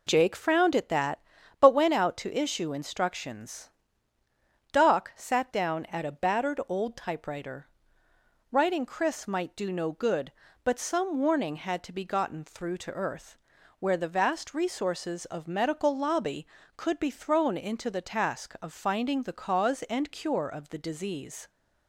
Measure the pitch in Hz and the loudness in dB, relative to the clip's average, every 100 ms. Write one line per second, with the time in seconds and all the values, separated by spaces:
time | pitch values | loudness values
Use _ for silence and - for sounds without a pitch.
0 | - 160 165 - - 320 359 277 - 156 | 4 4 4 2 2 4 4 4 2 0
1 | 143 - _ - - _ 277 254 320 285 | 0 -4 _ -20 -20 _ 8 8 4 4
2 | 180 - - 254 294 - 160 143 147 - | 2 0 -6 -2 -2 -2 -4 -4 -8 -2
3 | 180 - 143 107 113 - - _ _ _ | -2 -2 -10 -12 -14 -16 -18 _ _ _
4 | _ _ _ _ _ _ _ 269 311 185 | _ _ _ _ _ _ _ 6 6 6
5 | - - - 254 262 208 170 160 - 170 | 0 -18 -2 -2 0 -2 0 -2 -4 -6
6 | 151 147 180 214 277 285 - 185 233 - | -6 0 0 2 0 -2 -4 -2 -4 -6
7 | - 160 - 143 135 131 - _ _ _ | -6 -6 -6 -8 -8 -12 -16 _ _ _
8 | _ _ _ _ _ 254 330 349 254 - | _ _ _ _ _ 2 2 2 -4 -2
9 | 320 - - 190 180 - 196 180 160 156 | -2 -2 -4 -4 -4 -6 -4 -2 -2 0
10 | 240 165 139 _ - _ - 247 - 339 | 0 0 -4 _ -20 _ -2 -2 -2 0
11 | 381 285 285 311 175 156 190 180 - 185 | 0 2 2 2 0 -4 -4 -6 -4 -8
12 | 185 196 190 156 151 - 175 180 - - | -2 0 0 -4 -12 -8 -6 -4 -6 -4
13 | 185 160 - - _ _ - _ 190 180 | -4 -4 -14 -20 _ _ -20 _ 0 2
14 | 170 185 208 320 - 294 349 - 190 170 | 2 4 2 2 -6 -2 -2 0 -2 -2
15 | 175 170 - 170 160 185 247 302 294 269 | -6 -8 -8 -10 -6 0 0 2 2 2
16 | 285 330 170 147 - - - - - 294 | 0 0 0 -6 -12 -20 -20 -6 -4 0
17 | 294 - - 311 302 170 196 220 247 190 | -2 -4 2 2 4 0 -4 -4 -4 -6
18 | - 220 180 120 - - 165 - 202 202 | -4 0 0 -2 -12 -14 -14 -4 -2 0
19 | 247 277 240 - - 185 214 269 - 240 | 0 -2 -4 -8 0 2 2 0 -4 -4
20 | 294 - 320 233 147 151 147 156 165 156 | -4 -6 -2 -2 -2 -8 -10 -8 -8 -6
21 | 202 160 131 - - _ _ _ | -6 -6 -8 -14 -18 _ _ _